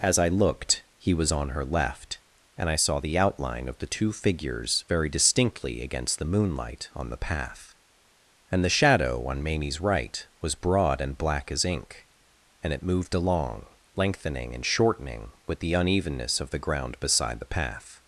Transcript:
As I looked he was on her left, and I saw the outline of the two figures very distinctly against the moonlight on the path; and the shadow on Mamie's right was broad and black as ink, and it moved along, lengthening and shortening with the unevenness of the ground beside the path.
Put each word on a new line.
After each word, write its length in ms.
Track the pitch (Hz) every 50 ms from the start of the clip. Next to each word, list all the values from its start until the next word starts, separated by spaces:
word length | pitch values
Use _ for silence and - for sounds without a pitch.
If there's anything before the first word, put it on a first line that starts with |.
As 160 | - 95 87
I 120 | 87 85 85
looked 540 | 90 98 104 85 69 - - - - - - _ _
he 160 | _ - 95 90
was 180 | 80 80 76
on 180 | 85 73 73 69
her 140 | 62 71 67
left, 560 | 65 80 82 71 - - - - - - - _ _ _ _ _ _ _
and 120 | - 90 82
I 60 | 78
saw 240 | 78 - - 76 71
the 180 | 73 78 78 87
outline 480 | 95 98 - - 69 64 60 60 64
of 100 | 64 62
the 80 | _ -
two 260 | 76 - - 107 107
figures 720 | 107 - - 104 90 76 76 67 58 58 58 53 - - -
very 220 | - 90 82 80 76
distinctly 720 | 69 82 - - - - 127 110 - - - 67 58 58
against 360 | 62 65 - 64 62 - -
the 160 | - 76 78 92
moonlight 560 | 104 107 95 76 65 60 57 - - - - -
on 160 | 69 65 60
the 120 | 60 - -
path; 520 | - 85 73 64 - - - - - - _ _ _ _ _ _ _ _ _ _ _ _ _ _ _
and 140 | - 92 90
the 120 | 90 -
shadow 460 | - 151 147 135 92 71 62 60 60 60
on 160 | 65 67 67 73
Mamie's 360 | 80 80 78 73 71 71 80
right 480 | 87 104 98 76 58 - - - - - _ _
was 140 | - 78 73
broad 460 | - - 90 92 98 95 78 67 65
and 180 | 67 69 69 -
black 320 | 80 78 76 71 - -
as 120 | - 73 -
ink, 440 | 90 87 71 - _ - - - _ _ _ _ _ _ _ _ _ _ _ -
and 100 | 82 73
it 80 | 67
moved 320 | - 90 90 92 90 - -
along, 540 | 90 85 92 90 82 71 60 55 50 - - - _ _ _ _
lengthening 600 | 98 95 98 92 - - 80 69 64 60 60 60
and 100 | 60 62
shortening 680 | - - - 113 113 107 - 67 67 58 55 55 57 - _ _
with 140 | - 82 -
the 160 | - 82 85
unevenness 640 | 90 90 90 98 98 82 82 71 64 60 - - -
of 80 | - -
the 160 | - 73 -
ground 340 | - 76 69 65 62 - -
beside 420 | - - - - - 58 60 55
the 140 | - - -
path. 440 | 87 76 58 - - - - - - _